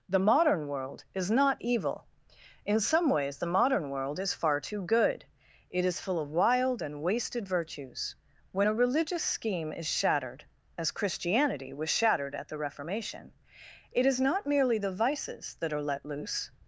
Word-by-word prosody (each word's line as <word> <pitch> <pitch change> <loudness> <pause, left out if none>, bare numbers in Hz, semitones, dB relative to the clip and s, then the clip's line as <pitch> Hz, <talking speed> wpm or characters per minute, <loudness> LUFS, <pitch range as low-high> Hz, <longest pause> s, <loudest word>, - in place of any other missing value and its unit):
The 190 - +4
modern 210 - +4
world 135 -1 -6
is 190 -1 -2
not 275 +4 +4
evil; 240 -1 -1 0.6
in 210 +1 +3
some 315 - +3
ways 140 - +1
the 170 +3 -3
modern 190 - +3
world 135 +1 -3
is 190 0 0
far 150 -3 +1
too 205 +8 -6
good. 230 - +2 0.5
It 180 0 0
is 180 -1 0
full 185 -3 -2
of 150 -2 -5
wild 250 +8 +3
and 145 0 -6
wasted 225 +3 -1
virtues. 165 -8 -4 0.4
When 200 +2 +2
a 210 - +3
religious 300 +9 +1
scheme 170 -8 -1
is 165 - -6
shattered 135 -3 0 0.3
(as 165 -2 -1
Christianity 185 - 0
was 155 +3 -5
shattered 140 -12 +2
at 150 - -8
the 155 - -7
Reformation), 150 +8 -6 0.6
it 250 +2 +2
is 260 -1 +3
not 285 +7 +1
merely 270 -6 +3
the 195 -2 -3
vices 250 +8 -2
that 160 -2 -2
are 150 0 -2
let 140 -1 -3
loose. 145 0 -4
190 Hz, 170 wpm, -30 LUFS, 150-245 Hz, 0.6 s, The